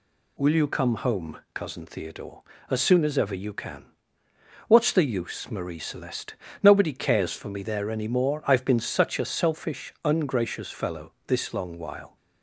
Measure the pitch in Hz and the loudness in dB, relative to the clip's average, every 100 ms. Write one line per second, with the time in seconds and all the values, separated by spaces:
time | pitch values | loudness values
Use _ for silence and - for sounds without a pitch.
0 | _ _ _ - 139 160 147 - 127 113 | _ _ _ 0 2 2 0 0 0 2
1 | 131 101 80 78 _ - 90 - 80 - | 0 -2 -4 -12 _ -10 -8 -10 -10 -10
2 | 80 - 76 - _ - - 131 - 180 | -10 -10 -12 -14 _ -20 -4 0 4 4
3 | 151 135 101 95 104 - 92 71 - _ | 4 0 0 -2 -6 -8 -10 -12 -18 _
4 | _ _ _ _ _ - - 226 - - | _ _ _ _ _ -20 6 6 8 2
5 | 147 101 87 - - 104 90 85 - 95 | 2 0 -4 -10 -6 -6 -6 -8 -10 -10
6 | 85 - - - - - 202 202 170 131 | -10 -12 -14 -16 -20 4 6 6 4 -2
7 | - 110 90 - 107 101 98 107 104 110 | 2 2 2 -4 -8 -6 -4 -4 -2 -2
8 | 107 123 131 151 - 131 - 123 - - | -2 0 0 -2 2 2 4 2 2 0
9 | 170 - 123 - 165 156 - 147 - _ | 0 0 -4 0 0 0 -6 -8 -12 _
10 | 139 160 143 123 117 - 98 - 98 80 | 0 0 0 0 -2 -4 -10 -6 -6 -6
11 | 78 _ - 127 - 107 90 85 78 73 | -12 _ -2 -2 -2 -6 -6 -8 -8 -10
12 | 78 _ _ _ | -14 _ _ _